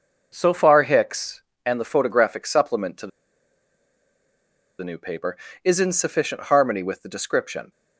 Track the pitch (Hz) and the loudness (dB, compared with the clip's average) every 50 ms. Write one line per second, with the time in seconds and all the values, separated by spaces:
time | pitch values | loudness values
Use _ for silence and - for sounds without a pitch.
0 | _ _ _ _ _ _ - - - 180 175 - - 156 147 151 135 123 147 120 | _ _ _ _ _ _ -10 0 0 0 2 4 6 6 6 6 4 4 2 2
1 | 104 - - - - - - - _ _ _ _ _ 123 123 120 113 - - 147 | 2 2 -6 -12 -12 -12 -14 -20 _ _ _ _ _ -4 -4 -4 -4 0 0 0
2 | 127 117 101 120 113 104 - 98 - - - 156 143 - 123 107 98 90 - - | 0 2 4 2 2 2 0 -10 -10 0 0 0 0 0 -2 -4 -4 -8 -8 -12
3 | - 98 _ _ _ _ _ _ _ _ _ _ _ _ _ _ _ _ _ _ | -16 -16 _ _ _ _ _ _ _ _ _ _ _ _ _ _ _ _ _ _
4 | _ _ _ _ _ _ _ _ _ _ _ _ _ _ _ - 92 87 85 82 | _ _ _ _ _ _ _ _ _ _ _ _ _ _ _ -14 -12 -12 -12 -12
5 | - 90 82 80 - 90 87 - - - - _ _ 185 180 180 190 185 180 - | -10 -10 -10 -8 -8 -8 -10 -10 -20 -20 -20 _ _ -2 0 0 0 -2 -2 -4
6 | - 156 - 165 143 - - - - - 143 143 135 123 107 98 92 92 90 - | -4 -2 -2 -2 -2 -2 -6 -10 -2 2 4 4 4 2 -2 -4 -4 -6 -6 -8
7 | _ 101 110 101 - - - 127 - - - - - _ _ _ _ _ _ | _ -14 -12 -12 -6 -2 -2 -2 -2 -4 -12 -12 -12 _ _ _ _ _ _